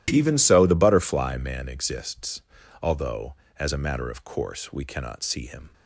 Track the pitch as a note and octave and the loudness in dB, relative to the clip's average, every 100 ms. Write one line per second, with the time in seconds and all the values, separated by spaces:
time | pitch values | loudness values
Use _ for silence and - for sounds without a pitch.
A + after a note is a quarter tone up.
0 | - C#3+ D#3 D3 - F2+ F2+ E2+ G#2 F#2+ | 2 2 4 2 6 8 8 6 6 6
1 | - C#2+ C2 B1 C2 B1+ C2 B1+ - A#1+ | 2 -2 -2 -4 -6 -8 -10 -8 -6 -6
2 | - - - - _ - - - D#2+ D2 | -10 -12 -12 -12 _ -20 -20 -6 -4 -2
3 | C2+ A1 A#1 - _ _ C#2+ C#2+ D2 C2 | -4 -6 -10 -14 _ _ -4 -2 -4 -4
4 | B1 A#1 - - G1+ - - C#2+ C2+ - | -6 -10 -8 -6 -6 -8 -10 -8 -8 -8
5 | A#1+ - - - A#1+ C2 D2 _ | -10 -8 -8 -6 -8 -14 -18 _